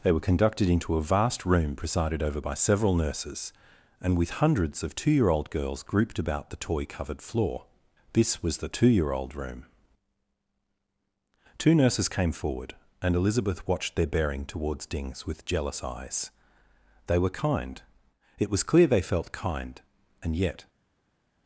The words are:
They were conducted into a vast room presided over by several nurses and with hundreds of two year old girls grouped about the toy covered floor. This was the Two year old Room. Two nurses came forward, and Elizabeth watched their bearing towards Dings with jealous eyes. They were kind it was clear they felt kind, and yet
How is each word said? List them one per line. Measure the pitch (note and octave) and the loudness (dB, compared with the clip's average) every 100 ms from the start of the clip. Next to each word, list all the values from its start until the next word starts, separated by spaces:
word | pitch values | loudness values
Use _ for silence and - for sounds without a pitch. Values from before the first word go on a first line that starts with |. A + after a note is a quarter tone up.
They | F#2+ | 4
were | D#2+ | 2
conducted | - F2 G#2+ - F#2+ | 4 4 4 4 4
into | F2 - | 4 2
a | D#2+ | -2
vast | D#2 F#2+ A#2 - | 2 2 2 -2
room | F#2 F2+ D2+ | 2 2 2
presided | C#2 D#2+ F2+ D#2+ D#2 | -4 -4 -2 0 0
over | D2+ D2+ | -2 -2
by | D2 | -6
several | D2 - G2+ G#2+ F2 | -2 2 4 4 2
nurses | D2+ - - - - _ - - _ _ | 0 -4 -10 -10 -12 _ -20 -20 _ _
and | F#2 F2 | 0 2
with | E2+ | 0
hundreds | - D#3 C3+ D#2+ - | 2 2 4 0 -2
of | D#2+ - | -8 -2
two | - | 2
year | D3+ G#2 | 4 4
old | D#2 D2+ | 2 0
girls | D#2+ C2+ C#2+ | -4 -4 -6
grouped | - G2 A2+ - | 0 0 0 -2
about | D#2 D2 - | -2 -4 -6
the | - | -12
toy | - D#2+ D2 | -4 -4 -4
covered | - D#2 D2 | -8 -8 -10
floor. | - A2+ F#2 B1+ - _ _ _ _ | -6 -2 -2 -4 -12 _ _ _ _
This | A2+ A2+ - | 2 2 0
was | E2+ D#2 | -4 -4
the | D#2+ | -8
Two | - B2 | 2 4
year | G#2+ D2 | 6 2
old | C2+ C2 C#2+ | -2 -6 -8
Room. | C2 B1 - _ _ _ _ _ _ _ _ _ _ _ _ _ _ _ _ _ _ - | -10 -12 -18 _ _ _ _ _ _ _ _ _ _ _ _ _ _ _ _ _ _ 0
Two | D3+ E3 | 4 6
nurses | B2+ - F#2 | 4 2 -2
came | - F2 | 0 0
forward, | - D#2 B1+ C2 - _ _ | 0 -4 -4 -10 -16 _ _
and | F2+ | 0
Elizabeth | F2 G2 A#2 G2 F2 - | 2 2 2 0 -4 -2
watched | F2 - - | -2 -2 -2
their | D#2+ | 0
bearing | D#2+ D2+ C#2 C#2 | 0 -2 -4 -8
towards | - D2+ C#2+ - | -6 -4 -6 -6
Dings | D2+ C#2 C2 - | -6 -6 -8 -10
with | D#2+ | -8
jealous | - E2+ C#2+ - | -4 -4 -4 -6
eyes. | C2 B1 B1+ - - _ _ _ _ _ _ _ - | -10 -10 -10 -10 -10 _ _ _ _ _ _ _ 0
They | F2 | 2
were | F2+ | 2
kind | - D3+ A2 B1+ C2+ - _ _ _ _ - | 0 -2 -2 -4 -12 -18 _ _ _ _ -4
it | G2+ | -2
was | G2+ | -2
clear | - E3 E3 | 4 4 6
they | G#2+ | 4
felt | - F2 - | 2 -2 -4
kind, | - G#2 D2 B1+ C2 _ _ _ _ | -6 -6 -6 -8 -14 _ _ _ _
and | E2+ | -4
yet | D#2+ F#2 - - _ _ _ _ _ _ _ | 0 -2 -2 -18 _ _ _ _ _ _ _